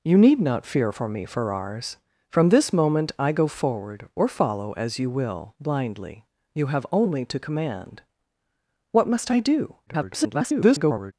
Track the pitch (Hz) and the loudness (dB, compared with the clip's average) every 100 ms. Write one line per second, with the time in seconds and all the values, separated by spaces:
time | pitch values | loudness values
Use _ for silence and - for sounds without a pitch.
0 | 160 185 233 285 151 120 - 143 113 - | 6 8 8 8 2 -2 -2 0 0 -2
1 | 113 107 90 - 110 95 98 110 - - | -6 -6 -6 -4 -4 -4 -6 -10 -12 -14
2 | _ _ _ 170 170 240 - 180 151 151 | _ _ _ 2 6 4 4 2 2 2
3 | 156 - 139 156 156 - 143 113 101 104 | -2 -2 -2 0 -2 -2 -4 -4 -10 -14
4 | - - 233 - 135 104 104 - 113 120 | -12 -2 -2 0 -2 -2 -6 -6 -6 -4
5 | 127 127 123 90 78 _ 147 143 123 101 | -4 -2 -4 -6 -12 _ -4 -4 -4 -6
6 | 87 110 _ _ _ 151 139 143 - 190 | -12 -14 _ _ _ -6 -2 -2 -2 0
7 | 226 143 123 139 - 151 156 95 - - | 0 -2 -4 -6 -6 -4 -4 -6 -12 -20
8 | _ _ _ _ _ _ _ _ _ 226 | _ _ _ _ _ _ _ _ _ 2
9 | 214 233 - 247 233 302 - - _ - | 2 -2 0 0 2 0 -2 -10 _ -6
10 | 190 - - - 247 285 214 254 151 117 | -4 -4 -2 -2 -2 4 4 4 2 -2
11 | 98 | -8